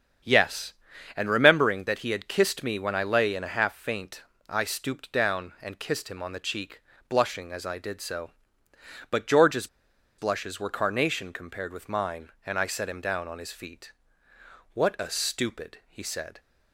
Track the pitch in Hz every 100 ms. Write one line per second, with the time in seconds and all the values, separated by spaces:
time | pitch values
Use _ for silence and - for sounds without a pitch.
0 | _ _ - 120 90 - - _ _ -
1 | - - 104 110 143 160 123 98 98 104
2 | 120 104 - - 196 - 131 104 101 98
3 | 98 117 107 95 90 113 107 - - 107
4 | 92 - - _ - 107 107 - 135 127
5 | - 127 110 95 90 - 101 98 - 151
6 | - 92 90 92 - 113 92 - _ -
7 | _ 123 117 - 85 90 90 90 101 101
8 | - 87 85 _ _ _ _ _ - -
9 | - 117 - 143 160 135 - _ _ _
10 | _ _ 104 98 98 92 101 - 101 110
11 | 156 - 92 - 87 - 92 90 - 104
12 | 95 82 80 _ - 95 95 - 98 90
13 | 98 92 85 85 85 - 87 85 - _
14 | _ _ _ - - - _ 117 175 -
15 | 95 - - - 117 - 80 - _ -
16 | 98 - 80 - _ _ _